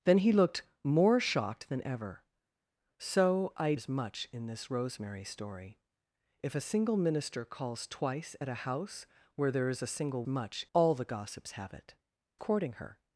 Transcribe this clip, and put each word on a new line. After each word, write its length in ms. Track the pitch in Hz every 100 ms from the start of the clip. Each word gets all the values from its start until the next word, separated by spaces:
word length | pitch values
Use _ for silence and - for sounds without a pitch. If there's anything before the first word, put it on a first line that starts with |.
Then 140 | - 196
he 120 | 208
looked 320 | 208 175 - - _
more 360 | 139 151 196 247
shocked 500 | - 143 104 117 -
than 140 | 131
ever. 400 | - 123 104 90 _ _ _ _ _ _ _ _
So 540 | - 196 185 185 190 -
I 180 | 156
is 140 | 147 -
much 420 | 135 113 - -
in 140 | 120 117
this 240 | 113 -
Rosemary 540 | 123 123 - 104 98
story. 540 | 98 - 104 95 95 - _ _ _ _ _ _
If 140 | 175 151
a 60 |
single 360 | - 214 220 214
minister 460 | 170 151 - 127
calls 440 | 117 - 127 117 -
twice 480 | - 139 135 - -
at 100 | 135
a 160 | 117 131
house 400 | 135 202 - - _ _ -
where 160 | 139
there 180 | 131 127
is 120 | 127
a 60 | 120
single 360 | - 147 131 117
much 420 | 135 110 - -
all 200 | 175 165
the 120 | 135
gossips 480 | 120 110 104 - -
have 200 | - 95
it 200 | - - _ _ _ _ _
courting 380 | - 208 156
her." 240 | 107 - - _